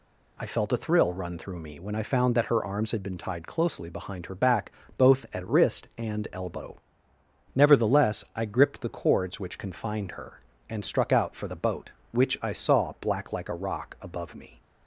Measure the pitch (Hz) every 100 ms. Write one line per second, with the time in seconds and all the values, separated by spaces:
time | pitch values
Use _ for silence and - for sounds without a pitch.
0 | _ _ _ _ 110 113 104 117 - 170
1 | 95 87 87 87 - 87 78 76 95 107
2 | 113 127 127 117 113 117 101 98 113 110
3 | 95 92 - 87 - - 170 - 82 90
4 | - 92 - 95 127 113 - - - -
5 | 131 131 - 95 90 147 135 - - -
6 | 113 107 104 92 90 80 71 - _ _
7 | _ _ _ _ _ 131 147 135 113 143
8 | 117 - - - 113 110 143 - 120 -
9 | 165 110 92 - 92 - 98 - 110 107
10 | 98 - 65 - _ _ - 110 - -
11 | 120 127 90 - 95 82 117 90 - _
12 | _ 113 131 - 113 101 - 131 82 -
13 | 107 98 - 92 90 87 95 80 - -
14 | 92 87 85 76 - - _ _